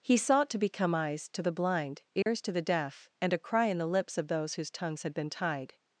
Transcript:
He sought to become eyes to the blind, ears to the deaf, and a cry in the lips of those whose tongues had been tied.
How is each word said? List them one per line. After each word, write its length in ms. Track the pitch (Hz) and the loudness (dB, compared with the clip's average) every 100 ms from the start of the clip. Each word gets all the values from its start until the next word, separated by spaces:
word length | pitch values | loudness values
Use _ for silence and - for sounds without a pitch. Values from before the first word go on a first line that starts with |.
He 140 | - 247 | 4 4
sought 320 | - 269 285 | 6 4 4
to 80 | 208 | 0
become 380 | 202 - 185 | -2 2 0
eyes 340 | 165 156 151 - | 2 0 -4 -8
to 140 | - | -4
the 80 | 175 | -2
blind, 500 | 165 180 175 143 143 _ | 0 0 0 -2 -8 _
ears 260 | - 202 233 | -2 0 0
to 100 | - | -2
the 100 | 175 | -2
deaf, 500 | 160 170 143 - - _ | 0 0 0 -8 -20 _
and 100 | 185 | 0
a 40 | 175 | 0
cry 300 | - 226 233 | 0 2 2
in 100 | 175 | 2
the 80 | |
lips 320 | 165 185 - - | 2 0 0 -4
of 120 | 151 | 0
those 260 | 165 156 | -2 -2
whose 160 | - 151 | -4 -8
tongues 320 | - 170 156 | -6 -6 -4
had 100 | 160 | -4
been 160 | 151 151 | -4 -4
tied. 460 | - 175 143 135 _ _ _ | -4 -4 -4 -8 _ _ _